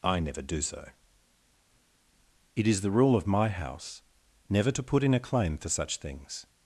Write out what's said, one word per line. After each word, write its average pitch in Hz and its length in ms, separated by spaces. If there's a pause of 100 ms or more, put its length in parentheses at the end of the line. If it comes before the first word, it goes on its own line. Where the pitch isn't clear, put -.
I 92 160
never 76 220
do 73 200
so. 71 280 (1700)
It 107 120
is 101 140
the 98 100
rule 123 240
of 95 120
my 104 220
house 76 520 (480)
never 104 220
to 131 120
put 139 200
in 135 100
a 123 60
claim 104 380
for - 120
such - 280
things. 69 500 (180)